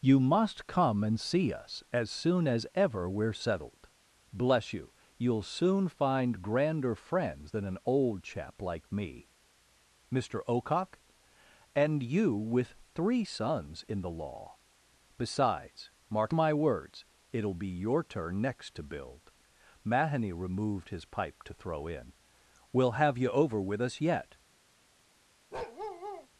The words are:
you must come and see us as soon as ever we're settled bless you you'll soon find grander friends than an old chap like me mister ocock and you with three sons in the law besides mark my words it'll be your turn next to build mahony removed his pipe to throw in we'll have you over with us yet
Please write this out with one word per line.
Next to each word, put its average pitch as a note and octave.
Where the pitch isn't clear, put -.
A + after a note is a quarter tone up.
you C3+
must E3
come A#2
and G#2+
see E3+
us -
as A#2+
soon F3
as A#2
ever A#2
we're G#2
settled F2
bless B2
you -
you'll A#2
soon F#3
find C3
grander B2+
friends E2+
than G#2
an F#2+
old A#2+
chap -
like F2
me D#2+
mister B2
ocock D#3
and D3
you D3
with A2+
three A3
sons G#2
in G#2
the F2+
law C#2+
besides -
mark G#2+
my D#3+
words C3
it'll G#2
be F#2
your G#2
turn F#2
next -
to -
build C#2
mahony B2
removed F#2
his F2
pipe -
to F2
throw D#2+
in C2+
we'll B2
have D3
you B2
over A#2
with G2+
us B2
yet -